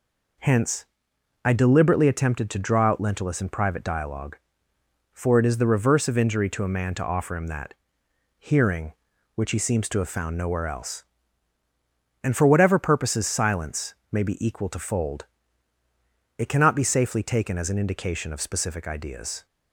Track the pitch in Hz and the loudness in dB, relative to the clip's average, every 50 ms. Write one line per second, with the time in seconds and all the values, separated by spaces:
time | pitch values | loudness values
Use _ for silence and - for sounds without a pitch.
0 | _ _ _ _ _ _ _ _ - 139 135 117 110 - - - - _ _ _ | _ _ _ _ _ _ _ _ 0 2 2 2 2 0 -4 -8 -10 _ _ _
1 | _ _ _ _ _ _ _ _ _ 127 123 107 127 123 131 151 165 156 170 - | _ _ _ _ _ _ _ _ _ 0 2 4 6 6 8 8 8 6 4 4
2 | 151 143 127 - 139 127 120 - 113 107 - 101 95 - 113 113 110 110 104 - | 4 2 2 2 0 0 0 -2 -4 -4 -4 -6 -2 0 2 4 4 2 2 2
3 | 101 104 101 - 98 90 87 - 95 95 - - 104 98 87 - - - 82 80 | 0 -4 -2 -2 -4 -6 -4 -6 -6 -6 -2 -2 -2 -2 -2 -4 -6 -4 -4 -4
4 | 76 73 69 69 71 73 - _ _ _ _ _ _ _ _ _ _ _ _ _ | -6 -8 -8 -10 -12 -12 -14 _ _ _ _ _ _ _ _ _ _ _ _ _
5 | _ _ _ - - 127 120 120 117 120 117 117 123 113 113 104 101 131 147 151 | _ _ _ -4 2 4 4 6 6 4 2 2 2 2 2 4 4 4 4 4
6 | - - 120 120 117 113 104 107 101 95 - - 101 92 95 92 92 92 90 - | 2 0 0 2 2 2 2 0 -2 -2 -2 -4 -2 -2 -2 -2 -2 -4 -4 -4
7 | - 60 90 90 - - 87 85 82 82 78 73 67 - - _ _ _ _ _ | -4 -4 -4 -4 -4 -6 -8 -6 -6 -6 -6 -8 -10 -12 -16 _ _ _ _ _
8 | _ _ _ _ _ _ _ _ _ - 151 147 123 101 87 82 80 78 - _ | _ _ _ _ _ _ _ _ _ 0 2 4 4 2 0 -2 -6 -10 -14 _
9 | _ _ _ _ _ _ _ - 110 - - 107 - - 120 113 107 - - 104 | _ _ _ _ _ _ _ -4 -4 -2 -2 -2 0 0 0 0 0 0 -2 -2
10 | 90 - - 95 85 80 82 85 87 87 87 85 82 80 71 62 - - - - | -2 -2 -4 -6 -6 -4 -4 -4 -4 -2 -2 -2 -4 -4 -6 -8 -10 -12 -12 -12
11 | _ _ _ _ _ _ _ _ _ _ _ _ _ _ _ _ _ _ _ _ | _ _ _ _ _ _ _ _ _ _ _ _ _ _ _ _ _ _ _ _
12 | _ _ _ _ - 131 120 - 151 139 151 156 185 185 196 180 - - 151 - | _ _ _ _ -4 -4 2 4 6 6 8 6 6 6 4 2 2 2 2 2
13 | - - - 117 101 - - - 113 107 104 87 78 76 - - - - - _ | 2 -4 -2 -2 -2 -2 -2 0 0 0 0 0 -4 -6 -8 -8 -10 -10 -14 _
14 | _ _ - 107 104 104 95 - 107 113 - - 101 92 - 85 - - 107 90 | _ _ -2 -2 -2 -2 -2 -2 -4 -4 -4 -4 -8 -6 -6 -10 -6 -4 -4 -2
15 | 80 71 71 71 - _ _ _ _ _ _ _ _ _ _ _ _ _ _ _ | -2 -4 -6 -10 -14 _ _ _ _ _ _ _ _ _ _ _ _ _ _ _
16 | _ _ _ _ _ _ _ - 120 - - 143 151 156 113 143 127 - - 135 | _ _ _ _ _ _ _ -8 -6 -2 2 4 4 4 4 2 -2 0 2 0
17 | 127 - - 113 - - - 117 107 - 95 87 85 82 98 101 101 95 95 - | 0 0 -2 -4 -4 0 -2 -2 -2 -2 -4 -4 -4 -2 -2 -2 -2 -2 -4 -4
18 | - 92 82 - - 82 76 73 - - - 87 - 87 78 85 - 80 78 76 | -4 -6 -6 -6 -6 -10 -8 -8 -8 -6 -6 -4 -4 -6 -6 -8 -8 -8 -10 -8
19 | 73 71 64 60 55 - - - _ _ _ _ _ _ | -10 -10 -12 -10 -10 -10 -12 -12 _ _ _ _ _ _